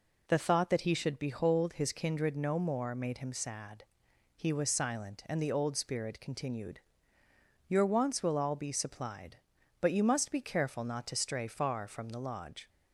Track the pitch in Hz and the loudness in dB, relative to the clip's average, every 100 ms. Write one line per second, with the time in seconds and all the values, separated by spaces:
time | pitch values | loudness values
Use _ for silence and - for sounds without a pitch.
0 | _ _ _ 160 - 170 180 175 175 165 | _ _ _ 0 4 2 4 2 2 2
1 | 165 139 143 127 165 165 170 - 143 - | 0 -2 -6 2 4 4 2 -2 -4 -2
2 | 160 156 156 143 147 160 180 131 120 123 | -2 0 0 0 -2 0 0 -2 -4 -2
3 | 123 123 131 123 135 110 104 107 - _ | -4 -4 -6 -6 -6 -6 -8 -12 -20 _
4 | _ _ _ _ 165 147 143 - 127 117 | _ _ _ _ 0 0 0 0 0 -2
5 | 101 101 - 156 151 135 147 139 - 123 | -6 -10 -4 -2 2 2 0 -2 -4 -4
6 | 110 - - 127 135 117 98 - _ _ | -4 -6 -10 -6 -4 -4 -6 -10 _ _
7 | _ _ _ _ _ _ _ 185 196 220 | _ _ _ _ _ _ _ 4 6 4
8 | 277 - 175 147 143 147 143 135 139 - | 2 2 2 2 2 0 -2 -2 -4 -4
9 | 120 101 90 - _ _ _ _ 175 190 | -6 -6 -14 -18 _ _ _ _ 4 6
10 | 214 285 - 285 - 180 135 - 117 120 | 6 4 2 -2 0 0 0 -2 -4 -4
11 | - 123 - 135 113 - 143 117 101 - | -4 -4 -2 -2 -4 -2 0 0 -6 -8
12 | 113 117 131 110 80 - - _ _ | -8 -6 -6 -6 -8 -14 -18 _ _